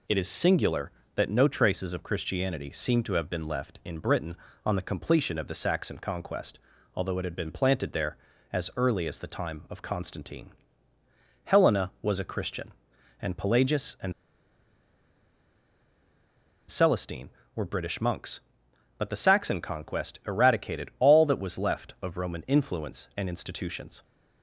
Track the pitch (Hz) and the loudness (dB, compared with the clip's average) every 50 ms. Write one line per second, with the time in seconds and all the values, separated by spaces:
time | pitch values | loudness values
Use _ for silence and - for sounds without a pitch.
0 | _ - 107 98 90 - - - - 180 196 156 113 90 80 73 71 - _ _ | _ 0 0 4 6 6 6 8 8 6 6 6 4 2 2 0 -4 -6 _ _
1 | _ _ _ - 95 - 101 120 139 147 - - 123 104 95 - 95 87 87 87 | _ _ _ 0 0 2 4 4 4 4 4 4 4 4 4 2 -2 -4 -4 -6
2 | - - 107 95 - - 98 90 92 95 87 71 71 71 - - - - 123 120 | -4 -4 -4 -4 -4 -4 -4 -2 -2 -4 -4 -6 -8 -6 -2 0 2 2 2 2
3 | 113 - 95 85 80 80 87 82 80 78 78 69 71 - _ - _ 90 82 80 | 2 0 -2 -2 0 -2 -4 -4 -2 -2 -4 -4 -6 -8 _ -16 _ -10 -10 -4
4 | - 113 143 - 71 82 85 - - - - _ _ 107 101 95 - - 104 87 | 0 0 0 0 0 -6 -10 -10 -14 -20 -20 _ _ 0 0 0 -2 -4 -6 -6
5 | - - 170 165 - - 87 78 78 - - - - 98 85 82 - - - - | 0 2 2 2 2 -2 -4 -4 -4 -4 -4 -2 0 0 -2 -2 -4 -6 -8 -6
6 | - - 92 87 85 - - - - - - - _ _ _ _ _ _ _ - | -6 -6 -6 -6 -6 -6 -8 -8 -8 -10 -16 -18 _ _ _ _ _ _ _ -4
7 | 92 95 90 90 90 90 82 - 85 80 - - 135 131 139 - 95 80 - 80 | -2 -2 -2 -2 -4 -4 -4 -6 -6 -6 -2 0 2 2 2 2 0 -4 -2 -2
8 | 76 73 - _ _ _ _ _ _ _ - 95 87 - - 123 127 127 113 95 | -2 -2 -6 _ _ _ _ _ _ _ -4 -4 -4 -2 -2 0 0 2 2 0
9 | 85 80 71 - - 80 - - 90 82 80 78 80 - 92 - - - 101 90 | -2 -4 -4 -6 -8 -10 -6 -6 -6 -6 -6 -10 -10 -12 -14 -12 -6 -6 -6 -4
10 | 90 - - 80 71 - 71 65 57 - - _ _ _ _ _ _ _ _ _ | -4 -6 -8 -10 -10 -10 -12 -12 -14 -16 -20 _ _ _ _ _ _ _ _ _
11 | _ _ _ _ _ _ _ _ _ - - 202 185 135 104 98 92 90 _ _ | _ _ _ _ _ _ _ _ _ 4 6 6 6 6 6 4 0 -2 _ _
12 | - 104 101 90 87 - - 107 92 - - - - - - _ _ _ _ _ | -2 0 0 0 -2 -4 -4 -6 -6 -4 -6 -8 -10 -12 -16 _ _ _ _ _
13 | _ _ _ _ - 98 87 - - 98 113 123 135 131 151 139 - - - _ | _ _ _ _ -6 -6 -4 -2 0 2 4 4 4 2 2 0 0 -4 -4 _
14 | - 92 90 _ _ _ _ _ _ _ _ _ _ _ _ _ _ _ _ _ | -6 -6 -6 _ _ _ _ _ _ _ _ _ _ _ _ _ _ _ _ _
15 | _ _ _ _ _ _ _ _ _ _ _ _ _ _ _ _ _ _ _ _ | _ _ _ _ _ _ _ _ _ _ _ _ _ _ _ _ _ _ _ _
16 | _ _ _ _ _ _ _ _ _ _ _ _ _ - - - 165 160 127 - | _ _ _ _ _ _ _ _ _ _ _ _ _ -2 2 4 4 4 4 2
17 | - - 85 64 65 80 _ _ _ _ _ 113 104 80 - 92 82 82 - - | -2 -6 -10 -10 -10 -14 _ _ _ _ _ -6 -6 -4 -4 -4 -4 -4 -4 -2
18 | 110 120 107 - - - - - _ _ _ _ _ _ _ _ _ _ _ _ | 0 -2 -2 -2 -6 -8 -10 -10 _ _ _ _ _ _ _ _ _ _ _ _
19 | 104 - 104 - - 190 196 202 - - 110 87 - - 87 78 76 - - 82 | -6 -4 0 2 4 4 4 4 2 -2 -4 -4 -4 -6 -8 -8 -6 -4 -4 -4
20 | 73 - - - _ 107 98 98 123 131 117 104 - - 85 73 76 - _ _ | -4 -4 -8 -8 _ -6 2 6 6 6 6 4 -2 -6 -6 -6 -6 -10 _ _
21 | 127 139 151 160 160 147 131 - 95 92 - - 98 98 80 - - - - _ | 6 8 8 8 8 4 2 0 0 -4 -2 0 0 0 0 -2 -6 -18 -12 _
22 | - 92 90 90 90 90 87 85 - - 139 147 139 - - 80 76 65 57 - | -8 -6 -4 -4 -4 -4 -4 -6 -2 2 2 2 2 2 -4 -4 -4 -6 -8 -10
23 | - _ _ - 98 90 87 - - - - - 95 82 - - - - - - | -12 _ _ -4 -4 -2 -4 -4 -6 -6 -6 -6 -6 -6 -6 -8 -10 -12 -14 -16
24 | _ _ _ _ _ _ _ _ | _ _ _ _ _ _ _ _